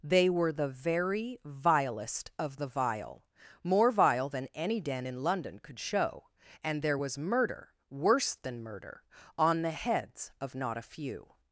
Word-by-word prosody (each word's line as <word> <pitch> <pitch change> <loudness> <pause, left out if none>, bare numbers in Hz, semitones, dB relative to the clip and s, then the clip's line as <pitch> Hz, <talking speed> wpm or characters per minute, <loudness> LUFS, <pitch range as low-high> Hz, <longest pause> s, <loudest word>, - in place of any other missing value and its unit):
They 180 +4 +6
were 170 -2 +2
the 150 -2 -1
very 180 - -1
vilest 135 -6 +1
of 150 -4 -4
the 145 -1 -4
vile, 125 -5 -3 0.4
more 200 +7 +6
vile 135 - +5
than 135 -1 -5
any 200 +8 -1
den 130 -5 -4
in 130 0 -7
London 170 - -1
could - - -15
show, - - -1 0.3
and 155 -1 -1
there 145 -2 +2
was 140 -1 -3
murder, 235 - -1 0.2
worse 225 - +4
than 120 -3 -8
murder, 110 -4 -12 0.3
on 165 +1 +4
the 165 -1 0
heads 230 +8 -3
of 135 -1 -7
not 120 -3 -3
a - - -7
few. 135 +4 -10
150 Hz, 160 wpm, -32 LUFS, 130-175 Hz, 0.4 s, They